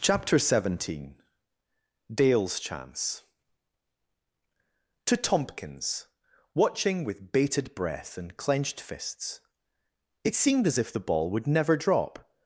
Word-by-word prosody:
CHAPTER - - +4
seventeen 75 -7 0 0.9
DALE'S 115 -6 +3
CHANCE 65 0 -5 1.8
To - - +5
Tompkins, 70 -3 -2 0.5
watching 190 -4 +2
with 100 -7 -8
bated 135 +1 +1
breath 90 -3 -6
and 90 0 -11
clenched 140 0 -1
fists, - - -7 0.8
it - - +1
seemed 270 -4 +4
as 140 -8 +3
if 115 - -1
the 115 -5 -5
ball 80 +1 0
would 110 +3 -2
never 160 +2 +4
drop. 180 +5 0
120 Hz, 105 wpm, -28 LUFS, -, 1.8 s, To